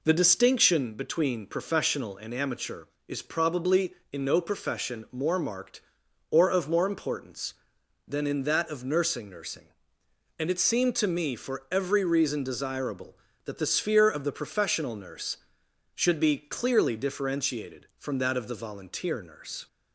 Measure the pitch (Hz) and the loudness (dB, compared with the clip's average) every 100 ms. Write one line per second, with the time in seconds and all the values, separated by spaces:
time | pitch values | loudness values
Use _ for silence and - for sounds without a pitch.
0 | - 160 170 - 240 262 - 165 123 107 | 4 4 4 6 4 6 4 2 0 -6
1 | 135 - 143 117 101 131 - 160 - 147 | -6 0 0 -2 -6 -8 -2 0 0 -2
2 | 113 98 110 123 139 123 - 92 80 _ | -4 -8 -8 -4 -4 -4 -8 -10 -14 _
3 | - - - 165 165 175 170 185 185 - | -10 -10 -6 0 0 0 2 2 2 -8
4 | _ 143 135 170 175 202 - 113 - 113 | _ -4 2 2 0 -4 -4 -4 -6 -8
5 | 107 127 143 180 139 95 - - _ _ | -8 -4 0 0 -2 -6 -12 -18 _ _
6 | _ _ _ 156 180 180 147 165 190 202 | _ _ _ 6 6 4 2 2 2 -2
7 | 139 110 92 - - - _ _ _ _ | -4 -4 -6 -12 -12 -12 _ _ _ _
8 | - 143 147 143 135 156 170 143 127 160 | -6 -2 0 0 2 0 0 -6 0 0
9 | 165 123 104 87 80 85 80 _ _ _ | 0 -4 -8 -12 -12 -14 -18 _ _ _
10 | _ _ _ - 160 180 - 240 254 247 | _ _ _ -6 -4 0 2 4 2 2
11 | 202 170 156 120 - 135 _ 190 185 202 | 0 0 0 -4 -6 -8 _ -2 2 2
12 | 185 165 151 147 131 120 135 131 127 95 | 4 4 4 2 -2 -2 -2 -2 -2 -4
13 | 92 - _ _ - - 151 - 208 214 | -12 -16 _ _ -12 -4 -2 0 4 6
14 | 214 156 139 - 135 - 202 - 139 107 | 6 4 -4 -4 -4 0 0 0 -2 -6
15 | 92 80 - - _ _ _ _ _ - | -10 -10 -8 -8 _ _ _ _ _ 0
16 | 185 156 156 143 _ - 254 240 156 110 | 0 4 2 2 _ -2 2 4 4 0
17 | 135 - 135 139 - 120 92 80 - _ | -4 -2 -2 -2 -2 -4 -8 -14 -20 _
18 | - 135 127 127 113 110 110 101 95 - | -4 0 0 0 -2 -6 -6 -10 -10 -6
19 | 180 127 87 76 - - - _ _ | -4 -4 -6 -16 -12 -12 -14 _ _